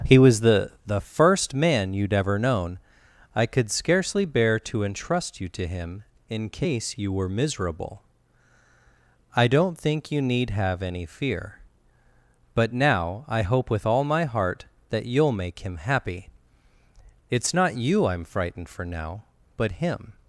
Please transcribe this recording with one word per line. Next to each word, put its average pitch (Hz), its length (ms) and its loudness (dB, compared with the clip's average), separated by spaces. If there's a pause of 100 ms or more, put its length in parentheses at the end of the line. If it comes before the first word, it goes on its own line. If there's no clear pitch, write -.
He 131 120 10
was 127 240 8
the 110 300 4 (140)
the 101 160 -2
first - 520 2
man 131 400 0
you'd 101 200 0
ever 101 260 0
known. 95 400 -2 (560)
I 113 100 2
could 113 260 -2
scarcely 190 540 0
bear 113 340 2
to 107 240 -4
entrust 131 560 -6
you 95 100 -6
to 90 180 -6
him 87 360 -8 (260)
in 110 200 -6
case - 480 -4
you 101 140 -4
were 95 180 -2
miserable." 95 720 -4 (1300)
"I 120 120 4
don't 160 320 2
think 151 320 -4
you 151 80 0
need 123 300 0
have 95 320 -2
any 90 240 -6
fear." - 560 -6 (960)
"But 113 180 2
now 117 540 0
I 113 160 -2
hope 120 260 0
with 107 160 -2
all 117 180 2
my 151 220 0
heart 110 400 -4 (240)
that 110 160 -4
you'll 135 260 2
make 92 280 -6
him 90 180 -10
happy. 95 540 -6 (1000)
It's 123 240 -2
not 170 240 0
you 147 300 2
I'm 87 180 -2
frightened 87 440 -4
for - 160 -10
now, 85 400 -10 (300)
but 110 160 -2
him." - 420 -6 (140)